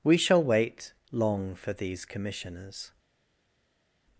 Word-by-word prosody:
We 160 +3 +7
shall 175 +1 +6
wait 115 -6 0 0.2
long 100 -5 -1
for 100 - -6
these 95 -3 -7
commissioners. 95 -2 -9
100 Hz, 100 wpm, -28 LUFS, 95-115 Hz, 0.2 s, We